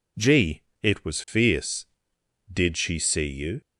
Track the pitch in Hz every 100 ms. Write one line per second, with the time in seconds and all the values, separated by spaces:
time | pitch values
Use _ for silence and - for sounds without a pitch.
0 | _ - 117 151 85 73 _ _ 107 98
1 | 80 - - 110 120 73 - - - _
2 | _ _ _ _ _ 92 87 80 - 82
3 | - 80 73 69 73 123 _